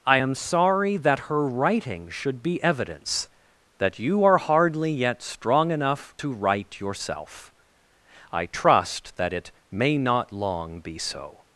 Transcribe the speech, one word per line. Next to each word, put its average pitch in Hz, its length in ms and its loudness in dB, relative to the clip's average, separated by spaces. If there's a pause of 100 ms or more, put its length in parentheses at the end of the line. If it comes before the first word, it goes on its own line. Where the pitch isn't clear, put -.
I 131 140 6
am 135 180 2
sorry 190 600 2
that 139 320 0
her 151 180 0
writing 127 640 -2
should 131 340 -6
be 170 220 -4
evidence 120 640 -4 (520)
that 98 200 0
you 185 240 2
are 190 140 8
hardly 160 560 2
yet 123 280 -2
strong 151 500 0
enough 143 460 -4
to 143 160 -6
write 101 460 0
yourself. - 720 -8 (800)
I 87 140 -2
trust - 720 2
that 87 160 -2
it 87 180 -8 (200)
may 131 260 0
not 123 340 0
long 85 500 -6
be 80 180 -12
so. - 460 -12 (100)